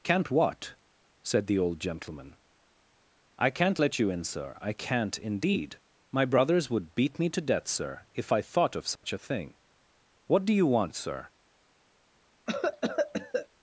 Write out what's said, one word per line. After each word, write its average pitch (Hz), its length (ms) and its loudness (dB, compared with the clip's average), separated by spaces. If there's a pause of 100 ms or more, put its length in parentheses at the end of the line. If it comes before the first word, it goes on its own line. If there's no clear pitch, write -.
"Can't 180 280 2
what?" 135 420 0 (480)
said 104 240 0
the 98 140 2
old 87 200 0
gentleman. 80 560 -8 (1000)
"I 131 140 4
can't - 280 0
let 143 220 2
you 104 100 4
in, 87 140 -2
sir 71 380 -8
I 104 100 -2
can't, 110 460 -2
indeed; 107 600 -2 (320)
my 135 140 2
brothers 135 460 4
would 98 260 -2
beat 135 240 0
me 170 80 2
to 165 140 -2
death, 120 260 0
sir, 69 460 -6
if - 180 -2
I 110 80 4
thought 165 360 0
of - 120 -6
such - 240 -8
a 98 60 -6
thing. 90 380 -6 (720)
What 190 200 2
do 214 80 4
you 190 120 4
want, 110 300 2
sir?" 69 320 -8 (2250)